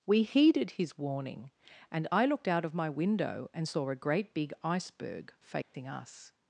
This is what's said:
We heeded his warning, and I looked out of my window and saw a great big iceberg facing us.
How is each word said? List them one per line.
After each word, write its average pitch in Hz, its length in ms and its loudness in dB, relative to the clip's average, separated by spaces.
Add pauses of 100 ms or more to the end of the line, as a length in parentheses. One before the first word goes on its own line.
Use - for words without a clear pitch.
We 214 160 6
heeded 277 480 6
his - 260 -2
warning, 139 540 -6 (400)
and 160 180 -2
I 208 160 4
looked 285 220 0
out 170 180 2
of 156 80 -6
my 160 160 -2
window 147 640 -2
and 156 140 -4
saw 147 240 -2
a 135 80 -4
great 151 380 -2
big 151 180 -2 (100)
iceberg 131 800 -6
facing - 480 -8
us. 131 440 -14 (180)